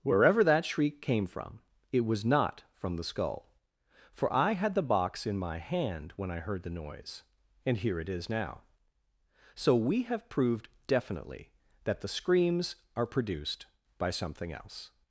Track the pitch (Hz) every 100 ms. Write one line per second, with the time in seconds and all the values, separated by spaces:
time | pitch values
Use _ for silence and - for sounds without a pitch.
0 | 135 101 131 220 180 156 - - 147 -
1 | - 113 92 - - 110 _ _ _ 127
2 | 113 110 113 143 107 - _ _ 92 85
3 | 85 - 80 - _ _ _ _ _ _
4 | - - - - 175 202 208 196 139 101
5 | 90 - 110 101 87 82 - 180 131 82
6 | 76 - 95 85 82 98 90 85 76 69
7 | - - _ _ _ _ 131 117 113 87
8 | 82 87 85 110 85 - _ _ _ _
9 | _ _ _ _ - - - 123 113 226
10 | 233 233 _ - 123 113 - _ - 127
11 | - 85 - 64 - _ _ _ - 98
12 | 98 - - 180 175 175 180 - _ -
13 | 120 135 107 80 76 - - _ _ _
14 | 90 - 82 - 87 73 - - - _
15 | _